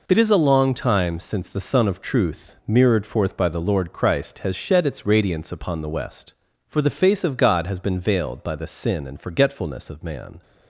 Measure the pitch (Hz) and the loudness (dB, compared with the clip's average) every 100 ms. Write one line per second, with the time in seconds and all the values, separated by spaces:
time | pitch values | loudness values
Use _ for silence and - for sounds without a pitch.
0 | - 185 220 202 147 135 135 123 127 101 | 2 2 4 4 6 4 4 0 2 2
1 | 90 82 - 101 87 98 - 127 110 90 | 0 -2 -4 -6 -4 -6 0 0 0 -2
2 | - 131 87 - - - - 113 127 110 | -2 0 0 -4 -16 -14 0 4 6 4
3 | 95 113 95 - 87 85 90 101 87 - | 0 0 0 0 -2 0 0 0 0 -2
4 | 110 76 - - 98 92 - 180 156 - | 0 0 -4 -6 -6 -6 0 0 0 -4
5 | 101 110 101 80 78 82 - 82 78 78 | 2 2 2 -4 -6 -8 -6 -6 -4 -6
6 | 53 - - _ _ _ _ 151 139 - | -8 -12 -20 _ _ _ _ 0 0 2
7 | 185 208 160 127 117 90 85 92 101 92 | 2 2 -2 2 2 2 0 -4 -2 -2
8 | 90 95 71 62 85 76 80 - 120 87 | 0 0 -2 -6 -8 -8 -6 -4 -4 -4
9 | 67 71 - 85 139 - 82 64 - 76 | -6 -10 -6 2 0 0 -8 -6 -10 -10
10 | 87 69 50 87 _ _ | -10 -10 -12 -18 _ _